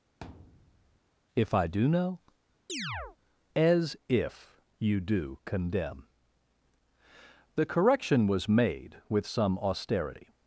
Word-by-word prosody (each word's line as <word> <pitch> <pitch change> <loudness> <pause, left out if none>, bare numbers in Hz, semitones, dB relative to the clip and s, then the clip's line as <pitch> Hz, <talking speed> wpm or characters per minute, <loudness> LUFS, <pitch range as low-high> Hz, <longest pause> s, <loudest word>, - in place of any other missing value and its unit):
"If - - +1
I 85 - +3
do 105 +10 +2
know?" 180 +2 +1 1.3
as 165 -1 +4
"If - - -2 0.2
you 105 -3 +1
do 85 -8 -3
condemn." 90 -3 -4 1.5
The 155 0 +2
correction 175 - +4
was 100 +1 0
made 115 +2 +2
with 105 -1 0
some 100 -5 0
austerity. 95 -2 -3
110 Hz, 90 wpm, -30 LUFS, 95-160 Hz, 1.5 s, as